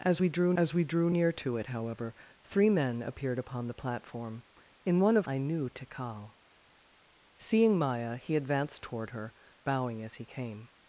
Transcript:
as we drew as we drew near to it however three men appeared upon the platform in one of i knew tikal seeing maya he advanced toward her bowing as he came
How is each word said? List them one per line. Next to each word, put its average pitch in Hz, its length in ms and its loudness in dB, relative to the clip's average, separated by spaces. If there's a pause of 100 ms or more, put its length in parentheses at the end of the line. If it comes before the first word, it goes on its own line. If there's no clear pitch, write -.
as 180 180 4
we 185 100 4
drew 175 260 2
as 165 180 2
we 175 100 4
drew 170 260 2
near 170 240 4
to 123 240 -2
it 107 100 -4
however 117 480 -6 (260)
three 202 280 4
men 131 340 2
appeared 127 360 -2
upon 123 280 -6
the 120 60 -6
platform 117 680 -6 (420)
in 180 160 4
one 220 160 6
of 196 100 2
i 135 120 -2
knew 143 320 -2
tikal 110 640 -10 (1040)
seeing 220 420 4
maya 120 380 -2
he 156 180 -2
advanced 143 460 0
toward 113 300 -8
her 113 220 -8 (300)
bowing 123 400 -2
as 110 120 -10
he 117 100 -12
came 117 440 -10 (180)